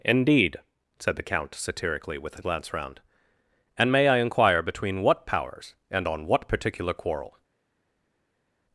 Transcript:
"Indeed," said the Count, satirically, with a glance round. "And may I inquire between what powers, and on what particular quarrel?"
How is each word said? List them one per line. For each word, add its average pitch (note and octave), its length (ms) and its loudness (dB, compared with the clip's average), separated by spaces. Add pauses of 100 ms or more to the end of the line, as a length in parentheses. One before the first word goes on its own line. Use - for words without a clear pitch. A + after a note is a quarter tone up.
"Indeed," B2+ 540 4 (400)
said - 180 -2
the - 140 -12
Count, D#2 240 -4
satirically, - 640 -6
with D2 220 -12
a - 20 -16
glance E2 320 -6
round. C#2+ 300 -10 (760)
"And B2+ 160 2
may C#3 160 4
I B2+ 120 4
inquire A2 420 4
between F#2+ 400 -4
what C3+ 240 2
powers, - 480 -6 (160)
and F2+ 180 -2
on D#2 180 -4
what G#2+ 220 0
particular F#2+ 460 -4
quarrel?" - 440 -6 (1400)